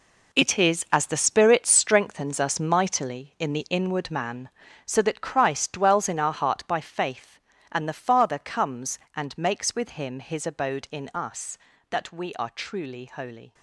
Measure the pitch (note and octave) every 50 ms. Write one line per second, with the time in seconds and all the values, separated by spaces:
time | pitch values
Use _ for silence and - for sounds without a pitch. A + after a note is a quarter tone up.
0 | _ _ _ _ _ _ _ C4+ - - - - F3+ E3 E3 E3 - _ - D3+
1 | - - D#3 D3 - - _ A3 G#3+ A3 A#3 A#3+ - - - - - - G#3+ G#3
2 | G3+ - - - C#3+ C#3+ C#3+ - C#3 C#3 - - D#3+ D#3 E3+ F3+ F#3+ F#3 - -
3 | D3 B2+ B2 B2 C3+ - _ _ E3 D3 D3 D3+ D3 - F3+ F3+ F#3 F#3 F#3 F#3
4 | F#3 - D#3+ C#3 A#2+ A#2 A#2+ B2 B2+ - _ _ - - - - _ - - A3
5 | G3+ G#3+ - - - - - C4+ B3 F3+ D3 - - - - F3+ G3 G3 G3 G#3
6 | G3+ - F3 D#3 D3+ D#3 D3+ - D3+ C3+ - - - - F3 D#3+ - - _ -
7 | F3+ C3+ B2 - - - _ _ _ _ _ _ _ _ - E3 D#3 D#3 D3+ -
8 | - - B3 B3+ A#3+ - D3 C#3 _ - - A#3 G#3 D3 B2+ A#2+ B2+ C3 - -
9 | _ _ _ D3+ D3 C#3 - - E3 F3+ G#3 _ - - - A#3+ A#3+ - - E3
10 | C#3+ C3 B2+ C3 A#2+ - E3 D3+ - E3+ D3 - C#3+ C3+ C3+ C#3 - _ - D3
11 | C#3 - - F3 D#3 A2+ - - - - - _ _ _ _ _ _ _ - E3+
12 | - - F3 E3+ F3+ F3 - - A#2 A#2 _ - - - - G3 D#3 C3 B2 B2
13 | B2+ B2+ - - C3 B2 A#2 A2+ A#2+ A#2 _ _